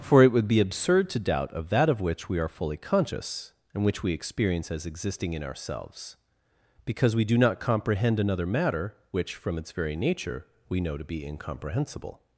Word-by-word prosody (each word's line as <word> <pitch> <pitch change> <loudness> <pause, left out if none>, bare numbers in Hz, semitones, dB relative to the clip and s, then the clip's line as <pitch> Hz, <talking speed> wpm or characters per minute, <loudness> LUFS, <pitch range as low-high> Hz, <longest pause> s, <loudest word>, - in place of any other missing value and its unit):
For 135 -1 +9
it 130 - +10
would 115 -3 +4
be 110 0 +5
absurd 180 - +3
to 125 - -1
doubt 70 -9 -1
of 80 0 -7
that 155 +9 +5
of 135 -10 +2
which 85 -3 -3
we 90 - -2
are 80 -1 -1
fully 80 -2 -5
conscious, - - -2 0.2
and 100 +1 -1
which 100 +1 0
we 95 - +1
experience 85 +1 -2
as 80 -1 -6
existing 85 +2 -5
in 80 -2 -5
ourselves, 65 -2 -9 0.7
because 120 -3 +2
we 115 - +4
do 115 +2 +3
not 120 -2 +5
comprehend 110 0 +1
another 95 -4 0
matter 90 - -1 0.2
which, - - -3
from 85 - -5
its 80 +1 -9
very 80 -4 -3
nature, 65 -5 -2 0.2
we 90 0 -2
know 80 -4 -3
to 80 - -10
be 80 -1 -7
incomprehensible. 75 +1 -6
95 Hz, 195 wpm, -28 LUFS, 80-110 Hz, 0.7 s, it